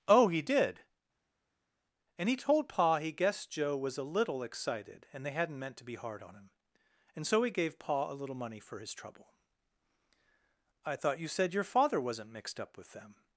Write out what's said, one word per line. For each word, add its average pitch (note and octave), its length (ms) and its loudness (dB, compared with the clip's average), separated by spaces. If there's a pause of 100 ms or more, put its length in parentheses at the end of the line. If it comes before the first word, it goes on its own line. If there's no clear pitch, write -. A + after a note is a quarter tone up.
"Oh, A3+ 200 10
he E3 140 2
did?"" D3+ 400 0 (1400)
And F3 100 0
he B3+ 80 2
told D4 320 4
Pa E3 300 4
he D#3+ 120 -2
guessed F3+ 400 0
Joe C#3+ 260 0
was C3+ 220 -2
a C3+ 60 -4
little D3+ 400 -2
excited, A2 680 -6
and C3+ 140 -10
they C#3+ 60 -4
hadn't D#3 260 -2
meant C3 200 -8
to B2+ 60 -20
be A#2 120 -10
hard G#2+ 260 -8
on F#2 140 -16
him. G2+ 140 -20 (640)
And D#3 100 -8
so A3 160 2
he B3 80 0
gave E3 300 -2
Pa C#3+ 320 -2
a C#3 80 -10
little C3+ 160 -8
money A2+ 240 -8
for - 180 -14
his G#2 160 -12
trouble." - 400 -16 (1500)
"I D3 120 -6
thought D3 240 -2
you E3 60 -6
said F3 280 0
your G3 100 0
father B3+ 360 2
wasn't A2+ 320 -6
mixed - 280 -12
up - 180 -10
with F#2 140 -20
them." G#2 340 -20 (100)